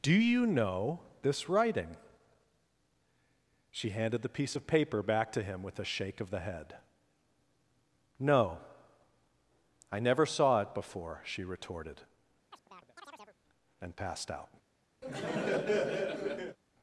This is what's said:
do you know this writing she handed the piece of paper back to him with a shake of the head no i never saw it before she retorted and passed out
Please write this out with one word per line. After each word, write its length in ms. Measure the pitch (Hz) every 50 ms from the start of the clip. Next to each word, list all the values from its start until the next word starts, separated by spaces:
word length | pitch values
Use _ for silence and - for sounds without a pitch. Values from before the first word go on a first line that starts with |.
do 120 | - 139 170
you 340 | 208 233 233 240 247 240
know 540 | 226 185 127 110 95 92 92 101 131 170 175 - - - -
this 260 | - 139 143 - -
writing 480 | - 180 208 233 233 185 117 85 80 82 - - - - _ _ _ _ _ _ _ _ _ _ _ _ _ _ _ _ _ _ _ _ _ _ _ _ _ _ _ _ _ _ _
she 220 | - - - 110
handed 320 | 98 113 113 113 117 113 -
the 60 | 127
piece 280 | - - 143 131 -
of 100 | 147 -
paper 380 | - 160 156 151 151 - 104 98
back 280 | 101 107 110 113 - -
to 100 | 113 101
him 180 | 101 95 90
with 180 | 95 95 - -
a 60 | 98
shake 360 | - - - 98 98 - -
of 100 | 110 90
the 80 | 104 95
head 380 | 85 101 87 80 80 - - - _ _ _ _ _ _ _ _ _ _ _ _ _ _ _ _ _ _ _ _ _ _ _ _ _ _ _
no 420 | - 135 143 143 131 110 90 82 80 - - - - - - _ _ _ _ _ _ _ _ _ _ _ _ _ _ _ _ _ _ - _
i 80 | 101 104
never 260 | 117 123 127 139 156
saw 360 | - - - 151 135 123 107
it 120 | 101 - -
before 480 | 107 - - - 98 85 82 80 76 -
she 180 | - - - 92
retorted 600 | 90 92 - - - 90 85 78 80 - - - _ _ _ _ _ _ _ _ _ 381 - _ _ - - _ _ _ - 381 285 330 339 415 - - _ _ _ _ _ _ _ _ _
and 160 | - 90 87
passed 340 | - 101 92 85 - - -
out 220 | 85 73 - - - _ _ _ _ _ _ _ _ _ - - - - - - - - - - - - - - 214 208 - - - - - - - - - - 587 - 359 370 - _ _ _ _ _